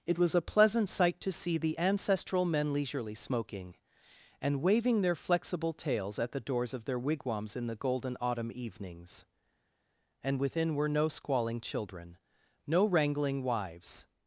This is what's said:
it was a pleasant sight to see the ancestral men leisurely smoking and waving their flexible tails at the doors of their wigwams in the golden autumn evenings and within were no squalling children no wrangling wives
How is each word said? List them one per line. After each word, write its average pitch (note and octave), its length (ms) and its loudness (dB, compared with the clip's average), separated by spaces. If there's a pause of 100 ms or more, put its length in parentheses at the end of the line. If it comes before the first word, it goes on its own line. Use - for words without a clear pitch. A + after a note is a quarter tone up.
it E3+ 100 2
was F3 160 4
a F3+ 80 4
pleasant G#3+ 480 4
sight F3 320 2
to G3 100 -2
see E3+ 280 -2
the D#3 200 0
ancestral F#3+ 680 2
men D3+ 280 2
leisurely C3 420 -2
smoking G2+ 600 -4 (640)
and C#3+ 220 0
waving A3 380 4
their F3 160 2
flexible E3 560 0
tails G#2+ 480 -2
at B2 100 -2
the C3+ 100 -4
doors B2 320 -2
of A#2 120 -8
their B2+ 140 -2
wigwams B2 580 -2
in A#2+ 100 -2
the A2+ 80 -2
golden B2+ 460 -2
autumn A#2 340 -2
evenings F#2 720 -10 (960)
and C3+ 200 -2
within D#3+ 340 0
were D3 140 0
no D3+ 180 2
squalling A#2 540 -2
children F2 560 -6 (500)
no F3 180 4
wrangling D3 600 2
wives G2 640 -4 (200)